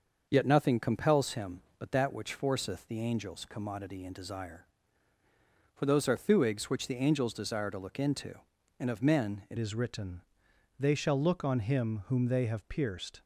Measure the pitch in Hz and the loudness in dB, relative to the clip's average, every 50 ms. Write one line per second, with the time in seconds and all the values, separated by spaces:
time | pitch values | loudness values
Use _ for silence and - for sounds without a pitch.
0 | _ _ _ _ _ _ 131 135 120 120 143 147 - 147 123 113 - 127 113 - | _ _ _ _ _ _ 2 4 6 6 4 6 6 4 2 2 2 0 0 2
1 | - 160 156 143 131 - - 120 104 92 90 90 _ _ _ _ 117 - - 131 | 4 4 4 4 4 0 -4 -6 -6 -8 -10 -12 _ _ _ _ -8 -2 0 0
2 | 135 139 - 110 104 - - - - 139 135 127 - - 92 - - _ 117 110 | 0 0 -2 -8 -8 -10 -8 -4 -2 0 0 0 -2 -6 -8 -8 -8 _ -6 -4
3 | 113 117 117 110 98 95 - - - - - 107 104 104 101 101 98 92 98 95 | -2 -2 -2 -2 -4 -6 -12 -12 -16 -12 -10 -8 -8 -6 -6 -8 -8 -10 -10 -10
4 | 92 90 92 98 92 87 101 95 92 87 85 80 - _ _ _ _ _ _ _ | -10 -10 -12 -12 -10 -8 -8 -8 -8 -10 -12 -16 -20 _ _ _ _ _ _ _
5 | _ _ _ _ _ _ _ _ _ _ _ _ _ _ _ - 147 139 143 147 | _ _ _ _ _ _ _ _ _ _ _ _ _ _ _ -2 2 2 2 4
6 | - - 117 - - - 214 202 135 113 104 104 - - 139 123 - - 131 123 | 4 2 0 0 4 4 6 6 6 2 0 -2 -4 -4 -4 -4 -4 -6 -4 0
7 | 131 147 156 139 123 113 - - 104 - 117 107 104 101 92 95 92 92 _ - | 2 2 4 2 0 -2 -2 -6 -6 -4 -4 -2 -4 -4 -4 -6 -10 -8 _ -2
8 | 139 143 139 - - - - - _ _ _ _ _ _ _ _ 135 127 120 101 | -2 0 -2 -2 -6 -12 -14 -14 _ _ _ _ _ _ _ _ -4 -4 -2 2
9 | 120 147 160 147 113 104 104 104 92 _ - 117 113 101 104 113 123 113 - - | 2 4 4 4 2 -2 -6 -8 -10 _ -6 -4 -4 -4 -2 -4 -4 -4 -4 -8
10 | 101 92 90 87 _ _ _ _ _ _ _ _ _ _ _ - 131 143 147 - | -8 -8 -10 -12 _ _ _ _ _ _ _ _ _ _ _ -2 2 2 2 2
11 | - 156 143 135 143 175 175 - - 139 131 123 101 107 143 131 117 110 110 107 | 2 0 2 4 4 2 2 2 0 0 0 0 2 2 0 0 2 0 -2 -4
12 | 92 - 131 123 123 120 127 127 127 110 113 107 _ _ - - 143 110 92 90 | -2 0 0 2 2 2 2 2 2 0 -2 -4 _ _ -4 -2 -2 -2 -2 -6
13 | - - - - _ | -12 -14 -14 -18 _